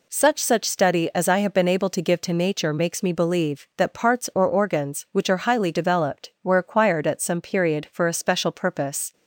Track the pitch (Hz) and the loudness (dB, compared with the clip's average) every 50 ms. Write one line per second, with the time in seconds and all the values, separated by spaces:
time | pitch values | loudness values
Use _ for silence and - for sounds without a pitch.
0 | _ _ - - - 294 302 - - - 247 214 - - - - 196 180 175 175 | _ _ 0 4 4 4 4 2 0 0 0 0 0 -4 0 2 2 2 2 0
1 | 165 - - 175 170 - 180 202 202 202 - 196 180 180 180 190 196 185 - 190 | -2 0 -2 -2 0 2 2 2 0 0 2 2 2 2 2 0 0 -2 -4 -2
2 | 165 - 175 170 - - 170 170 175 190 202 - - 156 151 156 170 175 - - | 0 0 0 0 0 -4 -2 0 0 -2 -2 -2 -2 -2 0 0 -2 -4 -2 -2
3 | - 180 170 170 175 165 180 175 165 151 143 - - _ _ - 185 - _ - | -2 -2 0 0 0 0 2 0 0 0 -2 -6 -10 _ _ -2 -2 -2 _ 0
4 | - 233 247 240 - - _ 190 190 - - 196 208 190 - 151 143 143 147 - | 2 2 2 0 -4 -4 _ 0 2 2 2 0 0 0 0 -2 -2 -4 -8 -10
5 | - _ - 196 190 - 190 180 - 233 247 240 202 170 160 175 165 180 180 175 | -14 _ -4 -2 0 0 -2 0 0 0 0 0 0 0 -2 -2 0 0 0 2
6 | 156 143 143 _ - - _ _ _ 185 185 185 180 - - 214 220 208 170 156 | 0 -2 -4 _ -14 -20 _ _ _ 0 0 0 0 0 0 2 2 4 2 2
7 | 147 156 143 - - - 175 175 - - - 190 180 160 151 151 147 - _ - | 0 -2 -2 -2 -2 -4 -4 -4 -4 -4 -2 0 2 2 0 -2 -6 -8 _ -2
8 | 175 170 165 - - - 180 - - 175 - - - 185 _ - 143 139 147 - | 0 0 0 -2 -2 -2 -2 0 -2 -4 -4 -2 -4 -4 _ -2 -6 -4 -4 -8
9 | - - _ _ _ | -8 -10 _ _ _